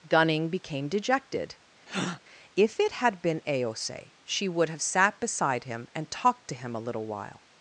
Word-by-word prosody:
Gunning 160 0 +5
became 145 -6 -4
dejected. 265 - 0 1.0
If 215 - +4
it 420 +1 +4
had 235 -7 +2
been 165 -3 0
Eose 125 -6 -3
she 200 - 0
would 170 -3 +2
have 160 -2 -8
sat 195 +2 +5
beside 135 - 0
him 120 -1 -8
and 160 0 -6
talked 245 0 +2
to 155 - -6
him 125 -2 -9
a 110 - -4
little 115 -1 -5
while. 105 -2 -9
160 Hz, 165 wpm, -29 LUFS, 125-205 Hz, 1.0 s, Gunning